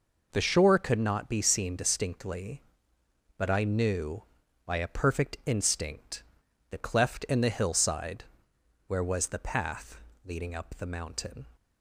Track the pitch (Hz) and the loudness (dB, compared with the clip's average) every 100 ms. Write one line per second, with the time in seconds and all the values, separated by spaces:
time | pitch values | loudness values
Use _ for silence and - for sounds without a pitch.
0 | _ _ _ 104 - 175 190 190 - 113 | _ _ _ -2 4 6 8 6 4 2
1 | 110 104 - 113 - - 92 90 - - | 2 0 -2 0 2 2 0 -2 -2 0
2 | 92 87 95 87 98 143 _ _ _ _ | -2 -4 -6 -6 -6 -12 _ _ _ _
3 | _ _ _ - 95 98 107 104 113 92 | _ _ _ -4 2 4 4 4 2 2
4 | 76 98 - _ _ _ - 87 85 - | -2 -6 -10 _ _ _ -4 -2 -2 2
5 | 139 - 139 - - 110 - - 78 73 | 2 2 -2 -4 -2 0 0 0 -4 -8
6 | - - - _ _ _ _ - - 117 | -14 -14 -14 _ _ _ _ -12 0 2
7 | 123 - - 127 117 - 95 - - 78 | 2 0 -2 2 2 2 0 2 0 -2
8 | 80 92 - - _ _ _ _ _ 95 | -6 -10 -16 -20 _ _ _ _ _ -2
9 | 90 90 - 104 - 123 80 - - - | 0 -2 -2 -4 -4 -4 -4 -8 -12 -20
10 | - - 90 85 87 82 - - 90 85 | -20 -20 -10 -8 -6 -8 -10 -8 -6 -6
11 | 82 - - - 135 - _ _ | -8 -10 -10 -12 -16 -20 _ _